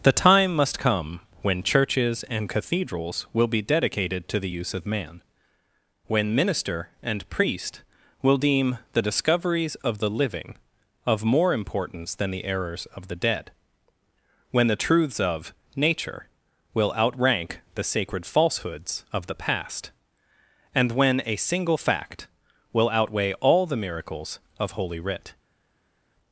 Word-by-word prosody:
The 135 Hz, -, +6 dB
time 190 Hz, -1 st, +8 dB
must 145 Hz, -3 st, +2 dB
come 85 Hz, -, 0 dB, 0.2 s
when 95 Hz, -3 st, +1 dB
churches 125 Hz, 0 st, +2 dB
and 110 Hz, -4 st, -4 dB
cathedrals 95 Hz, -, -3 dB
will 115 Hz, +1 st, +4 dB
be 115 Hz, -2 st, 0 dB
dedicated 95 Hz, -, 0 dB
to 105 Hz, -, 0 dB
the 95 Hz, -1 st, -4 dB
use 90 Hz, 0 st, -5 dB
of 95 Hz, -3 st, -6 dB
man; 90 Hz, -6 st, -5 dB, 0.9 s
when 105 Hz, 0 st, +1 dB
minister 135 Hz, -, 0 dB, 0.2 s
and 110 Hz, -4 st, -3 dB
priest -, -, -1 dB, 0.4 s
will 135 Hz, +1 st, +5 dB
deem 135 Hz, -2 st, +2 dB, 0.2 s
the 115 Hz, -, +3 dB
discoveries 165 Hz, -, +1 dB
of 115 Hz, -4 st, -1 dB
the 105 Hz, 0 st, 0 dB
living 125 Hz, +4 st, -2 dB, 0.5 s
of 110 Hz, 0 st, +2 dB
more 175 Hz, +5 st, +5 dB
importance 95 Hz, -5 st, -4 dB
than 100 Hz, -2 st, -3 dB
the 95 Hz, -1 st, -5 dB
errors 95 Hz, -3 st, -4 dB
of 95 Hz, -1 st, -13 dB
the 90 Hz, -, -6 dB
dead; 110 Hz, +5 st, 0 dB, 1.0 s
when 120 Hz, -1 st, +5 dB
the 105 Hz, -2 st, +1 dB
truths 160 Hz, -9 st, +3 dB
of 85 Hz, -5 st, -2 dB, 0.2 s
Nature 155 Hz, +4 st, 0 dB, 0.5 s
will 105 Hz, -2 st, +2 dB
outrank 120 Hz, -5 st, +1 dB
the -, -, -3 dB
"sacred" -, -, -2 dB
falsehoods -, -, 0 dB
of -, -, -3 dB
the -, -, -7 dB
past, -, -, -3 dB, 0.8 s
and 125 Hz, -2 st, +4 dB
when 130 Hz, 0 st, +4 dB
a 110 Hz, -2 st, -1 dB
single 170 Hz, -, +1 dB
fact -, -, -2 dB, 0.4 s
will 115 Hz, 0 st, +3 dB
outweigh 105 Hz, -3 st, +1 dB
all 180 Hz, +7 st, +6 dB
the 140 Hz, -, -3 dB
miracles 85 Hz, -4 st, -7 dB, 0.2 s
of -, -, -2 dB
Holy 90 Hz, -4 st, -5 dB
Writ. 95 Hz, +2 st, -6 dB
110 Hz, 140 wpm, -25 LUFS, 95-135 Hz, 1.0 s, time